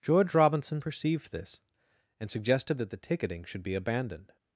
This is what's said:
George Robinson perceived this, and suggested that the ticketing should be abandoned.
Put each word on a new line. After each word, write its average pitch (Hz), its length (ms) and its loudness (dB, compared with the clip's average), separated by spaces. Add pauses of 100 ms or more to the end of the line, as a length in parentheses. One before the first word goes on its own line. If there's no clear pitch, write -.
George 180 320 4
Robinson 151 480 4
perceived 151 520 -2
this, - 300 -10 (580)
and 104 140 -10
suggested 127 480 0
that 113 120 -4
the 104 60 -10
ticketing 90 460 -4
should 90 220 -10
be 95 100 -2
abandoned. 98 580 -4 (220)